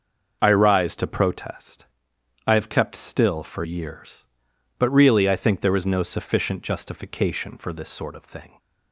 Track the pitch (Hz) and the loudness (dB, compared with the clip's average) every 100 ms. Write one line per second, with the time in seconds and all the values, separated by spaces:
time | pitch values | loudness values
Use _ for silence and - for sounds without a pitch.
0 | _ _ _ _ 107 101 104 98 87 - | _ _ _ _ 2 6 6 4 0 -4
1 | - - 95 - - - - - _ _ | -6 0 0 0 -12 -16 -20 -20 _ _
2 | _ _ _ _ - 110 - - 110 - | _ _ _ _ 0 0 2 0 0 -4
3 | - - 110 80 78 - 82 87 80 - | -4 0 0 0 -8 -8 -6 -6 -8 -12
4 | - - _ _ _ _ _ _ 123 139 | -20 -20 _ _ _ _ _ _ 2 6
5 | 139 107 98 95 117 98 98 95 90 92 | 6 6 2 2 0 0 0 0 0 0
6 | 87 - - 104 - 92 - 92 - 85 | 0 -4 -2 -2 -2 -6 -6 -6 -6 -12
7 | - - 95 82 - - 90 80 78 - | -12 -4 -4 -2 -10 -10 -10 -10 -12 -10
8 | 78 78 - 82 78 _ _ _ _ | -10 -12 -16 -18 -18 _ _ _ _